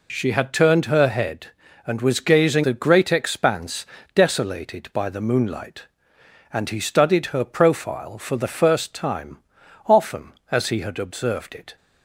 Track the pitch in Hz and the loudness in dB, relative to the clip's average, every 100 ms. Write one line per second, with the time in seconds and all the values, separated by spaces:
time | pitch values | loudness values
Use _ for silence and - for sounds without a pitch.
0 | _ - 131 131 131 - 160 165 117 151 | _ -4 0 0 -2 2 4 4 2 2
1 | 135 117 90 80 - _ _ _ - 113 | 2 0 -4 -8 -18 _ _ _ -8 -2
2 | 127 123 - 156 160 147 143 120 143 180 | 0 0 4 4 4 2 0 -2 4 4
3 | 185 170 - - 139 95 85 - - - | 6 0 -2 0 0 0 -8 -12 -12 -20
4 | _ - 175 - 101 90 82 92 - 104 | _ 2 2 2 -4 -6 -10 -14 -8 -6
5 | 101 98 110 127 110 80 - - - _ | -6 -6 0 0 0 -4 -12 -18 -20 _
6 | _ _ _ _ _ 117 104 107 - - | _ _ _ _ _ -6 -6 -6 0 2
7 | 151 180 - 135 117 - 165 156 - - | 4 2 -2 -6 -6 2 2 2 -6 -10
8 | 82 104 - 131 117 - 165 160 - - | -12 -14 -8 -4 -4 2 2 2 -4 -8
9 | 156 90 71 71 _ _ _ - - 214 | -6 -6 -10 -20 _ _ _ -16 2 2
10 | - 85 67 _ _ 123 - 113 90 87 | 2 -12 -14 _ _ -4 -2 -4 -4 -8
11 | 90 - 123 95 - - - - _ _ | -10 -6 -4 -4 -8 -18 -20 -20 _ _